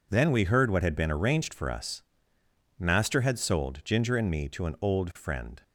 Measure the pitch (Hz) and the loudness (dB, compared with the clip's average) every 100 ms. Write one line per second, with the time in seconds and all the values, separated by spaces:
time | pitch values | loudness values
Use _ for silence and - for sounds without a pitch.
0 | _ 104 160 123 90 123 127 92 87 76 | _ 2 4 2 4 2 4 2 0 0
1 | 80 73 107 156 - - 65 57 - - | -2 0 0 0 -2 -6 -6 -6 -8 -12
2 | _ _ _ _ _ _ _ - 87 92 | _ _ _ _ _ _ _ -4 2 2
3 | 110 143 127 120 - 87 67 67 - 110 | 2 0 0 -2 0 0 0 -6 -2 0
4 | 117 123 107 78 69 - 85 69 101 95 | 2 0 0 -2 -4 -4 -6 -2 0 0
5 | 87 - - 67 57 60 _ | -2 -8 -6 -6 -8 -16 _